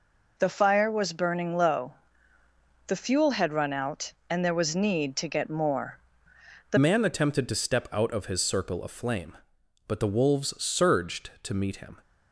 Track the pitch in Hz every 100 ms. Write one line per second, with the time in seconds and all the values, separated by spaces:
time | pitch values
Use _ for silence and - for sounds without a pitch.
0 | _ _ _ _ 185 - 202 202 220 220
1 | 185 165 175 175 175 175 170 143 127 -
2 | _ _ _ _ _ _ _ _ - 190
3 | - 277 311 214 170 151 147 139 135 156
4 | - _ _ 175 180 170 160 170 208 175
5 | 139 135 160 151 139 156 151 131 120 -
6 | _ _ _ - - - _ 135 147 220
7 | 208 - 147 143 120 107 - 123 - 104
8 | 113 107 - 92 - 101 - 90 - -
9 | 120 107 80 - _ _ _ _ - 104
10 | 110 107 139 143 139 - - - 180 110
11 | 87 - - - - 98 98 - - -
12 | _ _ _